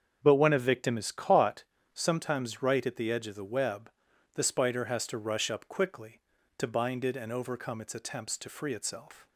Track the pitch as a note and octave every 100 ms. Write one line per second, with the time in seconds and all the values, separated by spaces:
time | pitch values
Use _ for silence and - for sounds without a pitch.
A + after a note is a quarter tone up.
0 | _ _ D3 C#3 D3+ C#3+ B2 B2+ - A2+
1 | - - - F#3 G#2+ - - _ _ -
2 | - E3 - C#3+ A#2+ G#2+ C3 C3+ B2 -
3 | A2+ A#2 G#2+ G2+ G2 B2 C3 G2+ A2+ _
4 | _ _ _ - C#3 - B2+ A#2+ A#2 A#2
5 | - A#2 G#2+ G#2+ - A2 - - F#3 -
6 | A2+ - _ _ _ - B2 A#2 A#2+ B2+
7 | B2+ B2+ A2 B2 B2+ A#2+ - A2+ A2 A2+
8 | - B2+ G#2+ - - - D3+ G#2+ - -
9 | - - -